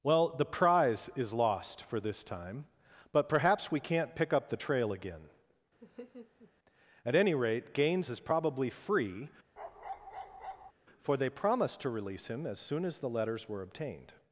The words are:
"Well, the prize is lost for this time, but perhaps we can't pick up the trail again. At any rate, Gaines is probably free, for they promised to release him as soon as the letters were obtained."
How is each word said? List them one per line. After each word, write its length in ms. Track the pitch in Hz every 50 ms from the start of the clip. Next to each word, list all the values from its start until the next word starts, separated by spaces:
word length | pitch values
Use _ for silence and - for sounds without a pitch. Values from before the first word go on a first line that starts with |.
| -
"Well, 320 | 143 160 165 165 160 -
the 100 | 139 147
prize 640 | - - - 185 175 175 175 151 123 110 98 - - -
is 180 | 139 123 104 110
lost 500 | 117 117 110 101 92 - - - - -
for 160 | - - 110
this 240 | 98 107 101 - -
time, 440 | - 101 90 87 90 104 135 147 _ _ _ _ _ - - - _
but 180 | - 147 143 -
perhaps 420 | 160 147 131 175 208 202 - -
we 80 | 160 143
can't 360 | - - 165 165 127 113 -
pick 180 | - 165 156 160
up 160 | 139 - -
the 80 | 151
trail 360 | - - - 143 127 117 104
again. 380 | 98 90 95 95 85 78 78 78 _ _ _ _ _ _ _ _ _ _ 233 175 _ - 240 240 _ 247 226 _ _ _ 226 _ _ _ _ _ _ _ _ _ _ _ _
At 120 | 120 127
any 180 | 175 208 202 160
rate, 400 | 135 120 113 110 123 - - -
Gaines 360 | 139 143 156 175 185 175 -
is 100 | 120 -
probably 500 | - - 160 165 160 156 135 131 135 120
free, 600 | - - - - 208 196 117 98 90 101 135 151 - - _ _ _ - - - - - - - 392 - 784 784 880 762 807 784 784 762 - 762 - - - - _ _ _ - - _
for 180 | _ - 143
they 120 | 131 135 127
promised 520 | - - - 202 240 262 190 127 - -
to 80 | - 135
release 380 | 117 110 101 98 98 95 -
him 200 | - 113 131 165
as 120 | 139 104 -
soon 260 | - - 143 160 185
as 140 | 180 151 -
the 100 | - 123
letters 400 | 117 113 110 110 113 110 - -
were 120 | 107 98
obtained." 520 | 95 92 - - 156 135 90 71 64 - - - _ _